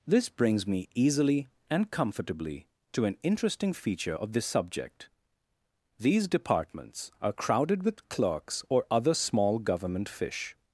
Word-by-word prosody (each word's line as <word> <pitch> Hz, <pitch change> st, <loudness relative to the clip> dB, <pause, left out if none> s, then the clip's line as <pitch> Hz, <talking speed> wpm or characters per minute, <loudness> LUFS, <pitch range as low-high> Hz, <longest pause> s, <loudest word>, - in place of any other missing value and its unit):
This 240 Hz, +4 st, +4 dB
brings 110 Hz, -4 st, +2 dB
me 95 Hz, -2 st, -2 dB
easily 140 Hz, +1 st, +4 dB, 0.2 s
and 210 Hz, +8 st, +1 dB
comfortably 80 Hz, -7 st, -4 dB, 0.3 s
to -, -, +2 dB
an 100 Hz, -2 st, -1 dB
interesting 205 Hz, +1 st, +1 dB
feature 105 Hz, -, -3 dB
of 105 Hz, +7 st, -5 dB
this 120 Hz, 0 st, 0 dB
subject. 90 Hz, -1 st, -3 dB, 0.9 s
These 200 Hz, -, +3 dB
Departments 175 Hz, -1 st, -2 dB
are -, -, +1 dB
crowded 185 Hz, +8 st, +1 dB
with 225 Hz, 0 st, -2 dB
clerks -, -, -1 dB
or -, -, +3 dB
other 165 Hz, +1 st, +4 dB
small 100 Hz, -6 st, +3 dB
Government 90 Hz, -1 st, -2 dB
fish. -, -, -6 dB
125 Hz, 135 wpm, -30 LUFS, -, 0.9 s, This